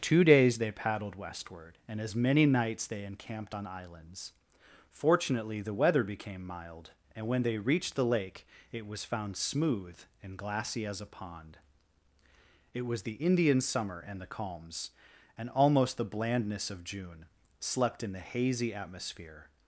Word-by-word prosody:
Two 170 +3 +6
days 135 -7 +9
they 115 -2 -1
paddled 105 -2 -3
westward, 85 -4 -12
and 110 -1 -7
as 110 -1 -6
many 135 +6 +6
nights 120 -5 +2
they 105 -3 -7
encamped 105 +1 -10
on 105 0 -7
islands. 90 -1 -12 0.6
Fortunately 130 -10 +2
the 105 +1 -6
weather 120 +5 +4
became 95 -2 -10
mild, 85 -2 -13 0.3
and 110 0 -7
when 125 +1 +1
they 115 -2 -1
reached 150 - 0
the 130 - +3
lake 110 -6 -2 0.2
it 115 -2 -9
was 105 -1 -7
found 105 -4 -5
smooth 105 - -1 0.2
and 95 -1 -13
glassy 105 +2 -4
as 100 0 -6
a 105 - -11
pond. 85 -5 -15 1.2
It 125 0 -5
was 120 -1 -4
the 110 -2 -7
Indian 165 -4 +4
summer, 100 -10 -2
and 100 -2 -10
the 95 - -12
calms, 85 -5 -8 0.5
and 115 +1 -8
almost 135 -1 +5
the 120 - -1
blandness 105 -2 -2
of 90 -3 -12
June, 90 -3 -10 0.3
slept 120 -1 -1
in 100 -4 -5
the 95 - -10
hazy 120 +2 -1
atmosphere. 90 -5 -10
105 Hz, 160 wpm, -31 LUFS, 95-120 Hz, 1.2 s, days